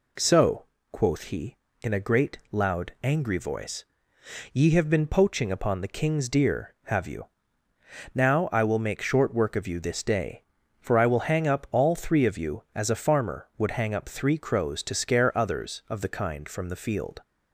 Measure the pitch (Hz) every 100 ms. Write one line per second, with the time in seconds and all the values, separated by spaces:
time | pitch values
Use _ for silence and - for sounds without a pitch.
0 | _ - - 170 104 - _ _ _ -
1 | 101 78 - 92 101 _ _ _ 117 101
2 | 98 117 143 - _ 104 98 87 87 _
3 | 127 156 120 90 - 62 - - - _
4 | _ _ - - - 127 160 170 156 156
5 | 156 - 196 - 107 92 104 92 95 -
6 | 151 156 123 139 131 64 55 _ - 101
7 | 82 55 - _ _ _ _ _ _ -
8 | - 131 131 147 180 113 110 110 110 98
9 | - 131 135 117 110 110 95 85 85 -
10 | - 104 65 - _ _ _ _ - 117
11 | 120 120 - 160 160 139 - 117 147 170
12 | - 160 117 82 80 73 _ - 107 110
13 | - 151 107 67 - - 107 - 110 104
14 | - - 139 156 - 107 76 73 - -
15 | - 120 123 - 104 71 - - _ 110
16 | 95 - 95 73 73 - 90 90 - 101
17 | 50 - _ _ _